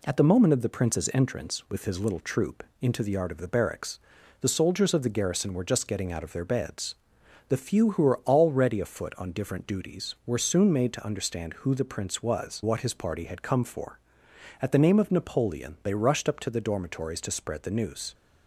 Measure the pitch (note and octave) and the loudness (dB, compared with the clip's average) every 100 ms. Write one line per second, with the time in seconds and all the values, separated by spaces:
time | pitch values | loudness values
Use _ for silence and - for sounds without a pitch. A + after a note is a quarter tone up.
0 | - - D3+ A#3+ F#3+ C3+ A2+ - A#2+ - | -2 4 6 8 6 6 0 0 0 2
1 | - B2+ B2+ - D2 - _ F#2+ - F2+ | 0 2 0 -2 -8 -10 _ -6 -4 -2
2 | G#2+ E2+ - - D2+ - - _ B2 A#2 | -4 -4 -4 -2 -2 -6 -20 _ -2 -2
3 | G#2 G2 F2+ E2+ F2 A#2+ G#2 - - - | -2 -2 -4 -8 -2 0 0 -4 -12 -14
4 | _ - - _ C3 - E3 F#3 G3 E3 | _ -20 -20 _ -2 2 2 2 2 2
5 | B2 G#2 G2 F2 G2+ F2+ F2+ B2+ - G2 | 0 0 -2 -2 -4 -6 -2 -2 -2 -4
6 | F#2 E2 D#2+ F2 F2 B2 D#2+ - - - | -4 -6 -6 -8 -2 -2 -2 -8 -12 -12
7 | _ _ _ - _ C3+ - G3+ A3+ F#3 | _ _ _ -20 _ -4 2 4 4 4
8 | C#3+ A#2+ - C#3 E3 C3 B2+ G#2+ F2 - | 4 4 4 6 6 4 2 0 -4 -6
9 | F2+ - F#2 F2 G2+ F#2 - G2 - F#2 | -10 -6 -6 -6 -6 -8 -6 -6 -6 -10
10 | - - - A#2+ - F3 G3+ C#3+ B2 - | -12 -10 -4 -2 2 4 6 4 0 -2
11 | G#2 G2 - F2+ E2 - C3+ B2+ G2+ - | -6 -6 -6 -6 -8 -4 -2 -2 -2 -4
12 | F#2 - A#2 G2+ - - G#2+ A2 A#2+ - | -6 -4 -2 -2 -4 -4 -2 -2 -2 -4
13 | F2+ D#2+ E2+ F#2 - C3 A#2+ D#2 - - | -6 -6 -8 -10 0 0 0 -6 -12 -14
14 | _ _ _ - - - C3+ C#3+ D#3+ G#3 | _ _ _ -20 -20 -8 2 4 6 6
15 | G3+ F3 - C#3+ A2 D2 C2 D#2 G#2 G2+ | 4 0 0 0 0 -2 -12 -6 -4 2
16 | A#2 D3 - C#3+ - A2+ G#2+ G2+ F2+ - | 2 2 -2 -2 -4 -4 -2 -2 -4 -8
17 | D#2+ E2+ - - - D#2 F2 G#2+ F#2+ - | -8 -6 -6 -6 -6 -8 -4 -2 -4 -6
18 | - - _ _ | -14 -14 _ _